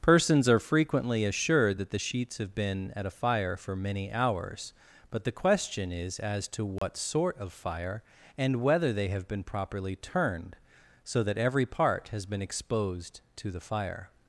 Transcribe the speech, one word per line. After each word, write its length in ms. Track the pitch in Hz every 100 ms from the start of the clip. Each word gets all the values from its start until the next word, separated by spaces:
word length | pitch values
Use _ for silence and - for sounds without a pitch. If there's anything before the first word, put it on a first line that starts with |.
Persons 480 | - 165 - 151 123
are 100 | 113
frequently 640 | - 156 156 139 120 113
assured 540 | 104 - - 160 107 95
that 140 | 95
the 60 | 101
sheets 400 | - 123 120 -
have 180 | 101 110
been 380 | 101 98 95 104
at 100 | 98
a 40 |
fire 480 | - 120 117 92 92
for 180 | - 95
many 340 | 98 98 98
hours, 640 | 113 127 95 - - - _ - - -
but 160 | 113 123
the 60 |
question 600 | - 185 202 - - 92
is 280 | 87 90 -
as 280 | 107 101 -
to 160 | -
what 320 | 104 95 95 -
sort 420 | - 151 175 -
of 140 | 98
fire, 500 | - 90 82 87 107 _ - - -
and 240 | 131 123
whether 320 | 131 170 156
they 160 | 104 98
have 180 | 98 92
been 160 | 101
properly 540 | 90 104 98 101 95 95
turned, 580 | - 185 151 85 87 - _ - - _
so 180 | - 123
that 140 | 104 104
every 280 | 123 135 123
part 440 | - 151 92 -
has 120 | 107 95
been 160 | 101
exposed 760 | 98 - - 113 101 90 87 - _ -
to 160 | 107
the 80 | 87
fire. 500 | - 107 95 87 90 _